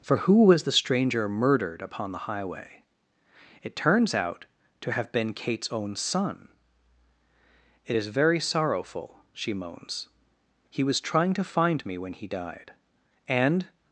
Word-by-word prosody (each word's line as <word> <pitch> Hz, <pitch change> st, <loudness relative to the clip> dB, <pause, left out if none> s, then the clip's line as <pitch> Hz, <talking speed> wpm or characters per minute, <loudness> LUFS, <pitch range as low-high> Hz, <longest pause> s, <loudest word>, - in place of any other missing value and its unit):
For -, -, +2 dB
who 215 Hz, +4 st, +7 dB
was 180 Hz, -5 st, +8 dB
the 140 Hz, -, -2 dB
stranger 125 Hz, -5 st, +2 dB
murdered 110 Hz, -5 st, +1 dB
upon 95 Hz, +1 st, -8 dB
the -, -, -9 dB
highway? 100 Hz, -4 st, -9 dB, 0.8 s
It -, -, -11 dB
turns 225 Hz, -1 st, +3 dB
out 85 Hz, -, -3 dB, 0.4 s
to -, -, -5 dB
have -, -, -3 dB
been 110 Hz, -3 st, -1 dB
Kate's 115 Hz, +2 st, -4 dB
own 105 Hz, -3 st, -6 dB
son! 185 Hz, -, -2 dB, 1.4 s
'It 120 Hz, -, -1 dB
is 105 Hz, -2 st, -1 dB
very 160 Hz, +9 st, +3 dB
sorrowful,' 155 Hz, 0 st, -3 dB
she 110 Hz, -, -5 dB
moans. 90 Hz, -3 st, -8 dB, 0.6 s
'He 140 Hz, -, -2 dB
was 135 Hz, -1 st, +1 dB
trying 170 Hz, +4 st, +1 dB
to 195 Hz, -, -2 dB
find 170 Hz, -5 st, +1 dB
me 95 Hz, -3 st, -8 dB
when 90 Hz, 0 st, -9 dB
he 105 Hz, -, -13 dB
died!' 90 Hz, -3 st, -10 dB, 0.5 s
And 140 Hz, +9 st, +2 dB
125 Hz, 145 wpm, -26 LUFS, 100-165 Hz, 1.4 s, was